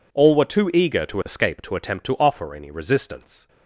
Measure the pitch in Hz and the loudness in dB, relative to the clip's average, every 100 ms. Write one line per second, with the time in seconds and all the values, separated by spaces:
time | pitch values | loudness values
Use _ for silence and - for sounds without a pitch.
0 | _ - 151 151 139 208 196 170 175 104 | _ 4 6 6 2 0 2 2 0 -2
1 | 78 98 - - 101 - - 92 - 98 | -4 -6 -6 -2 -2 -2 -8 -8 -6 -8
2 | - 131 147 - 76 73 71 76 82 135 | -6 0 0 0 -12 -12 -14 -12 -2 -2
3 | - 65 _ - - _ | -2 -16 _ -20 -20 _